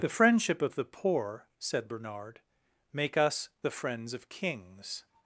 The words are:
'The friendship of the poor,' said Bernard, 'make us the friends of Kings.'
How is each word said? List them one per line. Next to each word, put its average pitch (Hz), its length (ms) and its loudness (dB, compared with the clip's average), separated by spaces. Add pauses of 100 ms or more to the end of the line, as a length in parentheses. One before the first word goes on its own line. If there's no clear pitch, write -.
'The 160 80 -2
friendship 226 540 4
of 143 100 0
the 135 100 -2
poor,' 117 640 -2 (120)
said 117 280 -2
Bernard, 110 540 -8 (500)
'make 147 260 -2
us 151 320 2 (120)
the 147 80 0
friends 117 460 -4
of - 140 -14
Kings.' 98 760 -8 (220)